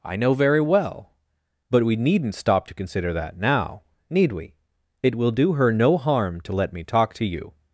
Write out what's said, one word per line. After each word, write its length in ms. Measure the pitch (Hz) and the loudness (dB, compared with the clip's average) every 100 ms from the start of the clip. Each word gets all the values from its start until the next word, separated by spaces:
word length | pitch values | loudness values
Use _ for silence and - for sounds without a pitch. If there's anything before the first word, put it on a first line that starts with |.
"I 120 | - | -8
know 180 | 95 120 | -2 0
very 280 | 135 139 151 | 2 2 2
well, 500 | 151 196 143 - - _ _ _ _ _ _ | 2 0 0 -10 -18 _ _ _ _ _ _
but 140 | 123 | 2
we 120 | 117 | 2
needn't 400 | 110 127 196 123 | 0 2 0 0
stop 320 | - - 95 - | -2 2 2 0
to 80 | |
consider 380 | - 95 98 87 | -12 -6 -4 -2
that 240 | 82 78 87 | -4 -6 -4
now, 440 | 107 139 - 101 _ _ _ | 0 0 -2 -10 _ _ _
need 220 | 175 175 | 0 0
we? 240 | 90 82 _ _ _ _ _ | -2 -12 _ _ _ _ _
It 140 | 127 117 | -2 2
will 160 | 120 | 0
do 220 | 113 165 | 2 0
her 180 | 147 123 | 2 2
no 260 | 110 123 170 | 4 2 2
harm 420 | 135 135 95 85 | 0 0 -2 -6
to 100 | - | -6
let 200 | 95 95 | -2 -2
me 120 | 87 | -6
talk 300 | 78 117 113 | -2 0 0
to 120 | - 107 | -2 -4
you. 280 | 87 - _ _ | -4 -10 _ _